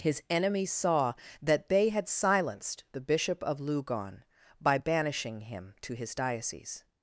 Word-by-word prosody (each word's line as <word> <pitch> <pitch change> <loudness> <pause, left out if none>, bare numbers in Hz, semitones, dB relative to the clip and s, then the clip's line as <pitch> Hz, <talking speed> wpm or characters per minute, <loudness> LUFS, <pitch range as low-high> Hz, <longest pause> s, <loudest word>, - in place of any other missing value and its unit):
His 155 -4 0
enemies 190 +3 +1
saw 150 -9 +2 0.3
that 150 0 +2
they 200 +3 +5
had 210 -2 -2
silenced 190 - +1
the 135 - -8
Bishop 155 +6 0
of 145 -1 -2
Lugon 125 -9 -4 0.4
by 140 -1 +4
banishing 140 -7 -1
him 100 -3 -13
to 125 - -7
his 115 -2 -7
diocese. 125 -4 -4
145 Hz, 145 wpm, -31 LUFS, 120-170 Hz, 0.4 s, they